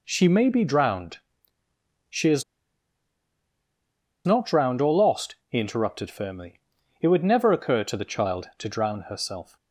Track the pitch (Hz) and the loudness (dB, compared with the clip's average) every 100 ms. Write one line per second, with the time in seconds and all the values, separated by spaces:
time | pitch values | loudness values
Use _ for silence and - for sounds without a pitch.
0 | - - 180 190 254 240 175 143 131 95 | -8 2 4 6 4 2 2 2 2 0
1 | 87 - _ _ _ _ _ _ _ _ | -8 -18 _ _ _ _ _ _ _ _
2 | _ - 160 143 - _ _ _ _ _ | _ -2 0 0 -2 _ _ _ _ _
3 | _ _ _ _ _ _ _ _ _ _ | _ _ _ _ _ _ _ _ _ _
4 | _ _ 175 233 - 160 131 123 147 165 | _ _ 0 2 2 2 2 0 2 4
5 | 208 - - - _ 120 104 117 107 - | 2 2 -6 -14 _ -4 -2 -2 -4 -4
6 | 101 - 101 92 87 _ _ _ _ _ | -12 -8 -10 -10 -16 _ _ _ _ _
7 | 160 180 180 233 226 190 - 120 104 104 | 2 2 4 2 2 0 0 -2 -2 -6
8 | 101 - 101 90 - _ 110 110 107 104 | -6 -4 -2 -4 -8 _ -10 -4 -4 -4
9 | - 101 - 95 82 _ _ | -10 -10 -8 -10 -14 _ _